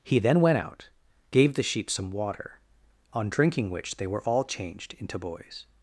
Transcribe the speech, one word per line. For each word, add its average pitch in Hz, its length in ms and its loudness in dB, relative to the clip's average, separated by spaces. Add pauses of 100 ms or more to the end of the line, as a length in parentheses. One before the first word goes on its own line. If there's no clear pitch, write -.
He 127 160 2
then 131 220 4
went 165 160 4
out 82 340 -6 (420)
gave 139 240 6
the 127 80 -2
sheep - 260 -4
some 95 220 -6
water, 101 480 -6 (540)
on 107 160 0
drinking 143 400 2
which - 280 -8
they 98 100 -4
were 101 160 -4
all 120 200 2
changed - 560 -10
into 95 200 -8
boys. 85 460 -12 (180)